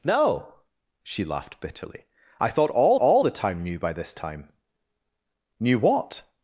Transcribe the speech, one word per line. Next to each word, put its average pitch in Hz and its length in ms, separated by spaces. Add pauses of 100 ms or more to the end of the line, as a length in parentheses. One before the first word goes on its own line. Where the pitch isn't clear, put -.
"No." 190 520 (480)
She - 200
laughed 73 360
bitterly. - 460 (340)
"I 117 100
thought 151 200
all 175 300
all 180 300
the 147 80
town 90 320
knew 87 160
by 82 140
this 80 200
time." 76 380 (1080)
"Knew 123 200
what?" - 440 (200)